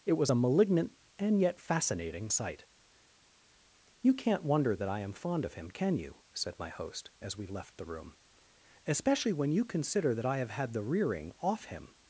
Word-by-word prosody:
It - - +4
was 150 -3 +4
a 135 - +6
malignant 165 - +5 0.3
and 205 0 +4
yet 180 -1 +3
fascinating 110 - -1
sight. 105 - 0 1.4
"You 260 +2 +7
can't 230 -7 0
wonder 145 -7 +3
that 100 -1 -4
I 100 +2 -3
am 100 0 -7
fond 175 - -2
of - - -9
him, 80 - -11
can 185 - 0
you?" - - -11
said - - -3
my - - -8
host, - - -9
as 100 0 -6
we 105 - -8
left 95 -1 -11
the - - -10
room, 80 -2 -11 0.7
"especially 230 - +3
when 145 -3 0
you 215 +10 +3
consider 180 - +1
that 115 +2 -4
I 135 +1 +1
have 125 -4 -3
had 130 +2 -4
the 110 - -2
rearing 105 - -1
off 195 +5 -1
him. - - -13
145 Hz, 195 wpm, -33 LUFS, -, 1.4 s, You